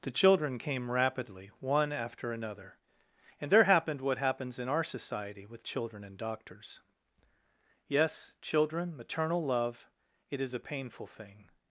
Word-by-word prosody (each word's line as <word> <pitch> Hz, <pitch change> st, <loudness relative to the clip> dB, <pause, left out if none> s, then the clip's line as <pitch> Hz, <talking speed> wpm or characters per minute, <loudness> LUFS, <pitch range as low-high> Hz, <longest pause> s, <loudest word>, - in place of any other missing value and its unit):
"The 135 Hz, -, -5 dB
children 150 Hz, -2 st, +6 dB
came 125 Hz, -1 st, -3 dB
rapidly, 125 Hz, -6 st, 0 dB
one 145 Hz, +3 st, +2 dB
after 120 Hz, -3 st, -4 dB
another, 110 Hz, -3 st, -8 dB, 0.6 s
and 145 Hz, -, -6 dB
there 220 Hz, +2 st, +10 dB
happened 165 Hz, -7 st, +4 dB
what 135 Hz, -1 st, +1 dB
happens 130 Hz, -2 st, -1 dB
in 125 Hz, 0 st, -5 dB
our 155 Hz, +5 st, +2 dB
society 105 Hz, -7 st, -4 dB
with 115 Hz, +2 st, -16 dB
children 110 Hz, -3 st, -5 dB
and 100 Hz, -1 st, -14 dB
doctors. 110 Hz, 0 st, -7 dB, 1.1 s
Yes, 155 Hz, +3 st, +2 dB
children, 160 Hz, +2 st, 0 dB
maternal 160 Hz, +7 st, -1 dB
love, 120 Hz, -2 st, -1 dB, 0.4 s
it 140 Hz, -1 st, -3 dB
is 130 Hz, -2 st, -2 dB
a -, -, -3 dB
painful 135 Hz, -4 st, -8 dB
thing. 100 Hz, -4 st, -16 dB
130 Hz, 145 wpm, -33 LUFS, 115-150 Hz, 1.1 s, there